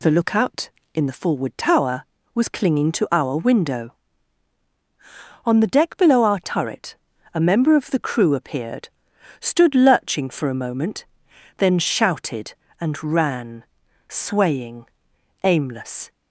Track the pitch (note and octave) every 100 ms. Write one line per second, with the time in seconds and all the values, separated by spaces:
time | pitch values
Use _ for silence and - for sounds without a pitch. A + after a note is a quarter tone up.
0 | E3 D#3 E3+ G3+ B3 - - _ _ -
1 | C#3 - F3 C#3 C3 - - D#4+ C3+ B2+
2 | - _ _ A#3 A#3 - F#3+ D3 D3+ -
3 | - E3+ C3 D3 A3 A#3+ D3+ B2 A#2 _
4 | _ _ _ _ _ _ _ _ _ _
5 | - - - - - A3+ A3 C#4 E4 -
6 | F4 B3+ A3 G3 - G3 A#2 A2+ - -
7 | _ _ _ D#3+ E3 G#3+ C4 D#4 - B3+
8 | - - F3 C#3 - C3 A#2 B2+ - _
9 | _ _ - - - - F4 C4+ C4 B3+
10 | - - C3 - C#3+ C3 B2+ B2+ F3+ -
11 | - _ _ - - - F#3+ F3+ - -
12 | G#3 D3+ - A2+ - - _ _ D#3+ D3
13 | D3+ E3 D3+ B2+ A#2 A2+ _ _ _ _
14 | _ - - G#3 F#3 C#3 A#2+ A#2+ A2+ _
15 | _ _ _ _ F#3+ E3+ C3+ A2+ - -
16 | - _ _